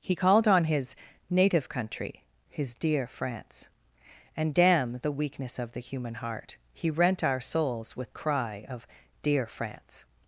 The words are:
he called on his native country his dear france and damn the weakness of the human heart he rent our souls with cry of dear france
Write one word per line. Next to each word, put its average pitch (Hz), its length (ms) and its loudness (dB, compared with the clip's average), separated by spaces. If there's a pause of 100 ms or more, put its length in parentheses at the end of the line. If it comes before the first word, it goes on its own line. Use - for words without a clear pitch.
he 180 140 0
called 208 320 6
on 180 180 6
his 151 300 0 (340)
native 180 400 4
country - 540 -6 (260)
his 135 260 -4
dear 151 300 0
france - 640 -8 (680)
and 156 180 0
damn 151 460 4
the 151 120 -2
weakness 139 480 -4
of 117 140 -6
the 123 60 -6
human 120 360 -8
heart 113 420 -8 (160)
he - 160 -2
rent 175 340 2
our 135 160 2
souls 123 560 -2
with 123 180 -6
cry 117 560 -4
of 123 200 -10 (340)
dear 143 240 2
france - 580 -10 (220)